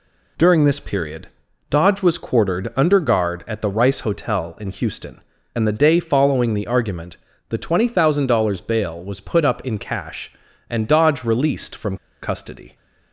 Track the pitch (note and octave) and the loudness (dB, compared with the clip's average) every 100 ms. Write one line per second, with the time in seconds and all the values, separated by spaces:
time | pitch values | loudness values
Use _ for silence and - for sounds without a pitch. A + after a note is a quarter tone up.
0 | _ _ _ - F3 E3+ D3 C#3 - G2 | _ _ _ 2 4 6 4 2 -2 -4
1 | D#2 D#2+ - _ _ _ _ D3 F3+ F#3+ | -4 -10 -14 _ _ _ _ 2 2 2
2 | F3+ - - A#2+ G2 F2+ G#2+ - D#3+ G3 | 0 0 0 2 2 -2 -4 0 2 2
3 | C3+ G2 F2 F2 - G#2+ G#2 G2+ B2+ C#3 | 4 0 0 -4 -8 -4 -2 2 2 2
4 | A#2 G2+ - G2+ E2+ - G2+ - A#2 - | -4 -4 -2 -4 -4 -8 -8 -2 -4 -4
5 | D2 B1 _ _ _ A#2 A2 G#2+ D3 E3+ | -10 -16 _ _ _ -2 0 4 4 4
6 | - C#3 C#3 C3 A#2+ G#2 G#2 B2 A2 F2 | 2 2 4 2 0 0 0 0 0 -6
7 | F2 - _ _ _ A2+ - E4 A#3+ G#3 | -10 -18 _ _ _ -6 0 0 2 2
8 | D#3+ D3 C3+ A#2 A2 F#2+ - A2+ F2+ E2+ | 2 2 2 2 2 -2 -2 -2 -2 -6
9 | F#2 G2 - E3+ C#3+ - C3 G#2+ - A2 | -10 -10 -2 0 0 -2 -6 -6 -4 -8
10 | D#2 - - _ _ _ _ A#2 A2 D#3 | -6 -12 -14 _ _ _ _ -4 2 4
11 | D#3+ C#3 A#2 A2+ D3+ F#2+ - - G#2 - | 4 2 -2 0 0 -2 -8 -8 -6 -6
12 | _ _ - F#2+ - A#1 A#1+ _ _ _ | _ _ -8 -6 -8 -16 -18 _ _ _
13 | _ | _